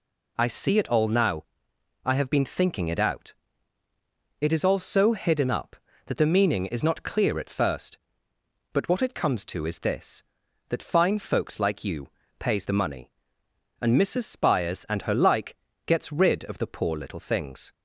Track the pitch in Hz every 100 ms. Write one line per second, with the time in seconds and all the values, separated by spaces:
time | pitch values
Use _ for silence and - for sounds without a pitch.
0 | _ _ _ - 120 - - 208 - 117
1 | 110 117 110 82 _ _ _ _ _ _
2 | - 131 135 147 139 - 185 - 82 85
3 | 104 67 - _ _ _ _ _ _ _
4 | _ _ _ _ 151 156 185 196 - 196
5 | 208 214 - 147 127 92 - - _ _
6 | - 127 156 180 196 101 92 117 156 -
7 | - - 185 78 - - 113 76 - -
8 | _ _ _ _ _ _ _ 143 127 180
9 | 254 - 156 120 - 90 78 - 110 78
10 | - - _ _ _ _ _ - - 175
11 | 175 208 - 113 82 - 104 104 104 78
12 | 69 _ _ _ - 104 - 101 90 67
13 | 60 _ _ _ _ _ _ _ 117 127
14 | 196 254 - - 139 98 85 92 - 104
15 | - 107 185 120 - - _ _ - 165
16 | - 147 185 90 - - - - 87 80
17 | 71 85 - 107 71 67 - _